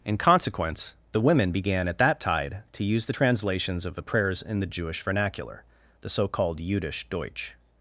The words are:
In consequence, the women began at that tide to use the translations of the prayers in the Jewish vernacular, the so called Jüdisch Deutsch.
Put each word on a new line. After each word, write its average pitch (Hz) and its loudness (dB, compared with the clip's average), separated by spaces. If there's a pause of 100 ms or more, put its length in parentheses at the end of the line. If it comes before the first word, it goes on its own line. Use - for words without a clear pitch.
In 104 0
consequence, 98 2 (160)
the 110 2
women 120 4
began 92 0
at 85 -4
that 139 2
tide 82 -2 (100)
to - -6
use 110 0
the - -4
translations 98 0
of 82 -6
the - -8
prayers 98 0
in 104 -2
the 95 0
Jewish 80 -6
vernacular, 95 -4 (380)
the - -8
so 101 2
called 85 0
Jüdisch 85 -4
Deutsch. - -8 (260)